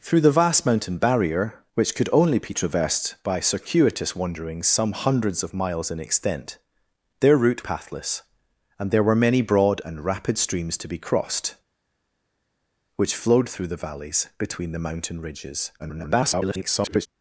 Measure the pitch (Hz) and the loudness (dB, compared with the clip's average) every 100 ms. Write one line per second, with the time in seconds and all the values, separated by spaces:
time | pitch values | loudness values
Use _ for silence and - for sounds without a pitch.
0 | - 170 147 139 170 160 - 113 - 87 | 2 6 6 6 4 2 2 0 0 0
1 | 117 127 87 82 110 - _ - 110 - | 2 2 2 0 -2 -6 _ -2 -2 0
2 | - 143 170 117 - - 87 87 78 - | 2 4 4 2 -2 -4 -2 0 0 -2
3 | - - 101 92 - 98 - 170 131 - | -6 -8 -4 -2 -2 -2 0 4 4 2
4 | 82 90 90 82 82 82 87 - 110 98 | -6 -4 -6 -4 -8 -4 0 0 0 0
5 | 135 131 107 87 87 95 92 82 82 82 | 0 2 0 -2 -6 -4 -4 -4 -4 -6
6 | 76 - 104 76 - - _ _ _ _ | -4 -2 -2 -4 -8 -18 _ _ _ _
7 | _ _ 135 151 117 120 - 82 - 71 | _ _ 4 6 4 0 -6 -8 -6 -10
8 | - - _ _ _ _ _ _ 101 110 | -8 -10 _ _ _ _ _ _ 0 4
9 | 104 110 120 127 113 101 98 98 85 80 | 4 4 4 2 4 4 4 0 -6 -6
10 | 80 98 - 110 - 92 82 - 78 87 | -4 -2 -2 -2 -2 -2 -4 -6 -8 -10
11 | - 120 - - - - _ _ _ _ | -2 -2 0 -6 -8 -12 _ _ _ _
12 | _ _ _ _ _ _ _ _ _ - | _ _ _ _ _ _ _ _ _ -2
13 | 101 - 113 120 123 - 90 85 78 71 | -2 0 4 4 4 -6 -6 -6 -8 -10
14 | 73 - - _ 104 - 87 82 82 82 | -6 -6 -6 _ -6 -4 -6 -4 -4 -6
15 | - 85 80 71 73 73 - _ 80 80 | -6 -8 -10 -10 -10 -10 -10 _ -10 -8
16 | 78 113 127 98 95 95 - - 101 107 | 0 0 2 0 -2 -4 -4 -2 0 0
17 | - _ | -2 _